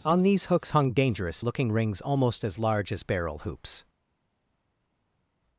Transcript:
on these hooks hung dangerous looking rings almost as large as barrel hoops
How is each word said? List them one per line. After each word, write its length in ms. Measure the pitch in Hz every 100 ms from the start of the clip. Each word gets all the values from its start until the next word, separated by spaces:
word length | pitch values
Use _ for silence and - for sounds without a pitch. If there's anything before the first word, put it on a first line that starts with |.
on 200 | 151 180
these 220 | 185 196
hooks 260 | - 175 -
hung 220 | 151 135
dangerous 500 | 110 135 104 87 -
looking 320 | 117 - 120
rings 260 | 110 110 98
almost 460 | 135 139 123 -
as 120 | 113 92
large 360 | 110 107 98
as 100 | 95
barrel 380 | - 98 82 76
hoops 440 | - 71 - - _ _ _ _ _ _ _ _ _ _ _ _ _ _ _ _ _